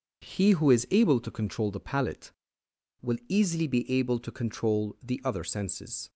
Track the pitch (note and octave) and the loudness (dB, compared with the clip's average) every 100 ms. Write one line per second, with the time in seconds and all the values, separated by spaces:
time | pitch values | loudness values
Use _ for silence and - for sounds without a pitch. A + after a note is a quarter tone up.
0 | _ _ - - G3 F3 D3 A#2+ - G3+ | _ _ -12 2 4 6 6 4 4 2
1 | G#3+ B2+ A2+ - G#2 - G#2+ G2 - C#3 | 4 2 0 -4 -4 -2 -4 -4 -6 -2
2 | A2+ - - _ _ _ _ _ _ _ | -2 -6 -16 _ _ _ _ _ _ _
3 | B2 A#2+ _ G3 G3 E3 D#3 B2 B2 C3 | -4 -4 _ 0 2 0 0 0 0 -2
4 | B2 A#2+ A#2+ - A#2 - A2+ G#2+ G#2+ - | 0 -2 -4 -6 -6 -2 0 0 -2 -8
5 | A#2 B2 - G2+ F2 G#2 G2 - F#2 - | -6 -4 -2 -4 -4 -4 -4 -6 -10 -12
6 | - | -12